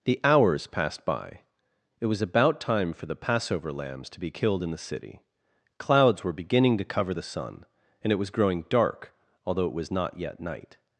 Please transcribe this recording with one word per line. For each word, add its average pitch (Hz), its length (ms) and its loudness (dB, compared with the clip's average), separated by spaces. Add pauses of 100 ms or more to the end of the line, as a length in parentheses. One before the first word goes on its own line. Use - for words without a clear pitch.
The 123 180 0
hours 120 440 4
passed - 380 -4
by. 50 360 -6 (580)
It 120 80 -2
was 107 140 0
about 120 380 2
time 98 340 -2
for - 120 -12
the 78 100 -6
Passover 90 560 -2
lambs 67 400 -10
to - 80 -20
be 82 120 -6
killed 98 340 -2
in 85 100 -4
the 80 60 -6
city. - 440 -12 (560)
Clouds 135 460 4
were 90 100 -2
beginning 120 440 2
to 95 80 -4
cover 92 280 -2
the 82 100 -2
sun, 60 440 -10 (380)
and 107 80 0
it 104 40 4
was 98 140 -4
growing 92 400 2
dark - 460 0 (300)
although 90 220 0
it - 60 -4
was 80 180 -6
not 92 260 -2
yet 85 220 -8
night. 82 380 -10 (220)